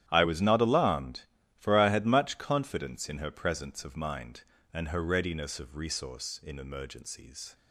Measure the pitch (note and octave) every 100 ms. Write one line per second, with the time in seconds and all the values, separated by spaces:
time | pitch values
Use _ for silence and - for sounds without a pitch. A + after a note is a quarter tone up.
0 | _ E2 F2 D#2+ G#2 A2+ A#2 D3+ C3 D2+
1 | C2 - _ _ _ _ - G#2 G#2 G#2
2 | A2 C3 C#3+ - - C#3+ C3+ - C#2 B1
3 | - D2 D2+ - F2+ D#2+ C#2+ - D2 D2
4 | D#2 C#2 A#1+ A#1+ _ _ _ E2+ D#2+ E2+
5 | E2+ F2+ F2+ D#2+ D2 - B1+ C#2+ D#2+ -
6 | C2 B1 - - D#2+ C#2 C2+ C#2 C2+ B1
7 | - - B1+ B1+ - - _